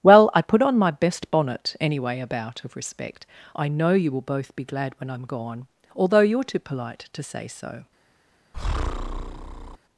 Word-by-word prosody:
Well, 210 +3 +11
I 170 - +6
put 215 +8 +3
on 265 -3 +4
my 185 -4 +4
best 170 +3 -2
bonnet, 140 -7 -1
anyway, 130 -5 -2
about 120 -2 -7
of - - -14
respect, - - -10 0.3
I 145 - -2
know 160 +4 +2
you 170 -7 +2
will 130 0 -4
both 135 -1 -6
be 140 - -7
glad 135 0 -6
when 130 - -9
I'm 130 0 -9
gone, 120 -1 -9 0.3
although 190 +3 +5
you're 225 +6 +4
too 190 - -4
polite 125 -7 -10
to - - -9
say - - -10
so." - - -13
145 Hz, 170 wpm, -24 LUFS, 130-185 Hz, 0.3 s, Well